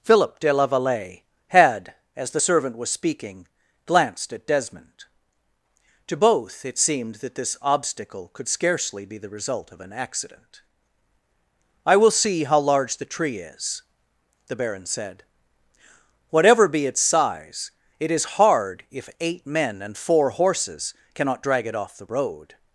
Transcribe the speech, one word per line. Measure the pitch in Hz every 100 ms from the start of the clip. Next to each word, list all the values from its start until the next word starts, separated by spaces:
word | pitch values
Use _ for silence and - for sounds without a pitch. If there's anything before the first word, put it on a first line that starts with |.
Philip | - 220 143 _
de | 151
la | 143
Vallee | 139 135 131 117 92 90 _ _ _
had, | 185 156 104 90 _ _
as | - 127
the | 151
servant | 160 170 131 117
was | 120
speaking, | - 170 143 107 95 87 _ _ _
glanced | - 175 131 95 -
at | 117 -
Desmond. | 147 117 85 _ _ - _ _ _ _ _ _ _ _ _ -
To |
both, | 151 220 180 113 -
it | 135 -
seemed | - 139 113 104
that | 127
this | - 123 -
obstacle | 143 143 - - 104 101 87
could | - 123
scarcely | - 170 175 - 101
be | 98 107
the | 101
result | 104 120 117 -
of | 85
an | 92
accident. | 110 123 - - - _ - _ _ _ _ _ _ _ _ _ _ _ _
"I | - 196
will | 220
see | - 220 175
how | 135 151
large | 143 139 127 -
the |
tree | 139 - 156 107
is," | 80 - - - _ _ _ _ _ _ _
the | 123
baron | 120 95 90
said. | - 101 92 _ _ _ _ _ _ _ _ _ _ _
"Whatever | 160 185 233 190
be | 151 139
its | -
size, | - 165 131 82 - - - _ _ _
it | 156
is | 160 - -
hard | 214 139 98 92 _
if | 131 - _
eight | 165 175 135
men | 156 135 98
and | 104 104
four | - 160 139
horses | 107 185 175 - 76 - - _
cannot | - 139 123
drag | 139 127 110
it | 107
off | 98 -
the | 98
road." | 123 127 76 78 - _